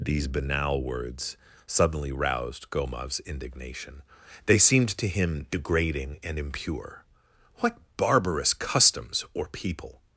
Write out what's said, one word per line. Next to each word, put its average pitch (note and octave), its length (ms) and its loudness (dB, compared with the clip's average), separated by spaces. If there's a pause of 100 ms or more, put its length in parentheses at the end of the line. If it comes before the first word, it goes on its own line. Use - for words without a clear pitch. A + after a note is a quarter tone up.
These D2+ 240 0
banal C#2 540 0
words B1 560 -6 (300)
suddenly D#2 440 2
roused B1+ 600 -4
Gomov's C2 480 -4
indignation. B1+ 800 -10 (460)
They G#2+ 100 10
seemed B2+ 400 6
to A2 100 -2
him E2+ 440 0
degrading D2 720 -2
and D#2 180 -6
impure. C#2+ 680 -8 (520)
What A#3 240 -2 (180)
barbarous F#2 560 2
customs - 800 2
or E2+ 140 -4
people! - 540 -8 (140)